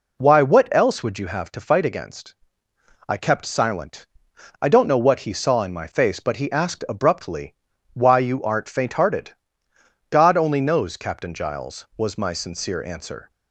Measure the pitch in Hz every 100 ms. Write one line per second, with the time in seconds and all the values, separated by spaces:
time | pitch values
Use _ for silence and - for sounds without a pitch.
0 | _ _ 135 151 135 220 247 151 247 -
1 | 117 98 92 92 85 - - 165 156 90
2 | 52 - - _ _ _ _ _ _ _
3 | - 104 - 143 - - 113 92 76 -
4 | _ _ _ _ - _ 143 226 233 131
5 | 127 127 - - - 123 95 87 78 -
6 | 117 - - 110 139 143 175 - - 104
7 | 147 175 - 165 73 _ _ _ _ 120
8 | 127 127 127 131 107 107 - - 123 -
9 | 190 110 - _ _ _ _ _ _ _
10 | _ 151 170 180 160 143 139 165 92 -
11 | 101 87 87 82 80 71 65 - - -
12 | 110 101 98 80 92 82 - 85 - 82
13 | - - - _ _